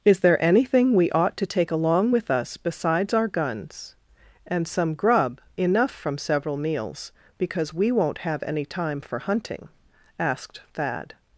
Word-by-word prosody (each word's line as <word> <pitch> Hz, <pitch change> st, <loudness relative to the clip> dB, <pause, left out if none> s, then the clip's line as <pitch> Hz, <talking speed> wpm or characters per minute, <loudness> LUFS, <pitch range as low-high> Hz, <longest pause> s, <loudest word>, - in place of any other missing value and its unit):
"Is 195 Hz, -3 st, +6 dB
there 175 Hz, -2 st, +5 dB
anything 250 Hz, +8 st, +5 dB
we 180 Hz, -4 st, +4 dB
ought 170 Hz, +3 st, +2 dB
to 195 Hz, -, -1 dB
take 175 Hz, -3 st, 0 dB
along 165 Hz, +8 st, +2 dB
with 235 Hz, -, +1 dB
us 125 Hz, -2 st, -1 dB
besides 170 Hz, +4 st, -1 dB
our 225 Hz, 0 st, +3 dB
guns, 145 Hz, -, -6 dB, 0.5 s
and 170 Hz, -2 st, -2 dB
some 170 Hz, -2 st, -1 dB
grub, 200 Hz, -, +2 dB, 0.2 s
enough 200 Hz, +8 st, +2 dB
from 145 Hz, -2 st, -6 dB
several 145 Hz, -1 st, -2 dB
meals, 150 Hz, -6 st, -5 dB, 0.3 s
because 170 Hz, -4 st, -3 dB
we 200 Hz, +8 st, +1 dB
won't 220 Hz, -6 st, +1 dB
have 160 Hz, -4 st, -4 dB
any 150 Hz, -1 st, -3 dB
time 155 Hz, -3 st, -5 dB
for 120 Hz, -3 st, -7 dB
hunting?" 200 Hz, -, -4 dB, 0.5 s
asked -, -, -3 dB
Thad. -, -, -5 dB
170 Hz, 160 wpm, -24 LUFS, 155-200 Hz, 0.5 s, Is